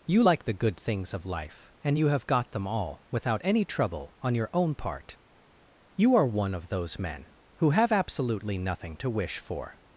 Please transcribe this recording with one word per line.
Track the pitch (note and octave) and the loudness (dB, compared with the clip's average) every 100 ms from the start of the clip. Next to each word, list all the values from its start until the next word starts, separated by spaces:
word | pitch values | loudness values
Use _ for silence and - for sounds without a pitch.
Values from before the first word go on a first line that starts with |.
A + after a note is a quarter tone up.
"You | - G3+ | 4 6
like | A3 D#3+ | 6 4
the | - | 0
good | G2+ A2+ F2 | 0 0 0
things | - G2+ F#2 | -4 -4 -4
of | F#2+ F2+ | -8 -6
life, | E2+ D2+ - - _ | -8 -8 -16 -20 _
and | D3 D3+ | -2 2
you | D3+ | 2
have | C#3+ - | 0 0
got | B2+ A#2+ | -2 0
them | G2+ G2 | -6 -4
all | A2 E2 - _ | -2 -4 -8 _
without | B2 - A2 | -4 0 0
any | F#3 A3 | 2 2
trouble | G3+ - A2 D#2+ C#2 _ | 0 0 -2 -2 -10 _
on | B2+ | -2
your | A#2+ A2+ | 0 0
own | F3 E3+ | 0 0
part. | D3 - C2+ - - _ _ _ _ _ _ _ - | -2 -6 -8 -14 -20 _ _ _ _ _ _ _ 2
You | A#3 | 4
are | B3 C3+ | 6 4
one | G#2 G2 | 2 0
of | F#2 E2+ | -4 -4
those | F#2+ E2+ - | -4 -4 -4
men | F2+ C#2+ - - _ - | -6 -8 -16 -20 _ 0
who | D#3 | 2
have | E3+ A#3 | 4 2
absolutely | G#3 - - B2 G#2+ G#2+ F#2+ | 2 0 -2 -2 -2 -2 -2
nothing | F#2 F2+ E2+ D#2 | -2 -4 -8 -6
to | C3 | -4
wish | A2 F2 - | -2 -4 -6
for." | - D#2 - - _ | -8 -8 -8 -14 _